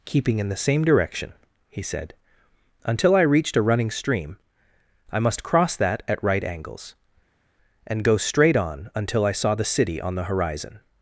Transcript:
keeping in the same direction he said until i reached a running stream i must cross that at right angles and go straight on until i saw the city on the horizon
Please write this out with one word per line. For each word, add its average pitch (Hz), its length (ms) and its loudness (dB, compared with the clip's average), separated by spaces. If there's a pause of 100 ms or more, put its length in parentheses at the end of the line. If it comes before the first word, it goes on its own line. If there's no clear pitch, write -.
keeping 123 340 0
in 101 100 -2
the 95 80 -4
same 147 260 0
direction 135 500 0 (360)
he - 120 -10
said 78 320 -8 (720)
until 180 320 2
i 190 60 6
reached 151 340 4
a 117 60 6
running 113 300 2
stream 95 460 -4 (760)
i 107 80 -4
must 117 240 0
cross 170 320 2
that 98 320 -2
at - 160 -4
right 98 200 0
angles 82 520 -10 (920)
and 110 160 -4
go 110 140 4
straight 151 380 2
on 85 380 -4
until 104 320 -2
i 101 60 2
saw 107 240 0
the 107 100 -2
city 90 340 0
on 92 160 -6
the 90 100 -4
horizon 87 560 -4 (200)